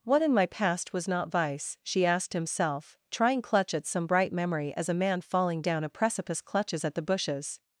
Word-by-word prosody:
"What 280 +5 +4
in 310 -4 +4
my 195 -5 +6
past 180 -3 -1
was 180 -1 -3
not 180 -3 -1
vice?" 155 -5 -1
she 185 -2 +2
asked 175 0 +2
himself, 160 -3 -2
trying 245 +2 +3
clutch 200 -6 +2
at 155 -2 -2
some 170 0 -2
bright 180 +1 +3
memory 165 -5 -2
as 170 - -3
a - - +2
man 185 +1 +1
falling 180 -3 0
down 160 -1 0
a 155 - -4
precipice 190 -3 -1
clutches 200 -5 -2
at 155 -2 -2
the 170 - -2
bushes. 155 -5 -2
175 Hz, 210 wpm, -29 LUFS, 160-190 Hz, -, my